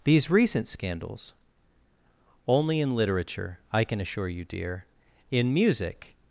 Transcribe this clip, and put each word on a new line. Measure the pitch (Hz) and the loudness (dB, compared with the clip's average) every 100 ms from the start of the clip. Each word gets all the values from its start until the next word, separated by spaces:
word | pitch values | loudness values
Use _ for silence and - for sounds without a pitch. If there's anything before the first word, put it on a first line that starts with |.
These | - 156 147 | 6 4 6
recent | 190 240 - - | 4 4 2 -2
scandals...." | - 92 85 - 101 - _ _ _ _ _ _ _ _ _ _ _ - | -4 -4 -6 -8 -12 -16 _ _ _ _ _ _ _ _ _ _ _ 2
"Only | 131 156 160 | 2 2 0
in | 143 | 0
literature, | 120 104 95 85 - 95 90 _ | 2 2 0 -2 -8 -10 -12 _
I | 110 | -2
can | 113 107 | 0 -2
assure | 92 - 92 | -4 -4 -6
you, | 87 | -6
dear. | 87 92 90 90 - _ _ _ _ | -8 -8 -6 -8 -12 _ _ _ _
In | 127 120 | 0 2
music...." | 147 226 135 90 - - _ _ | 2 2 2 -4 -8 -20 _ _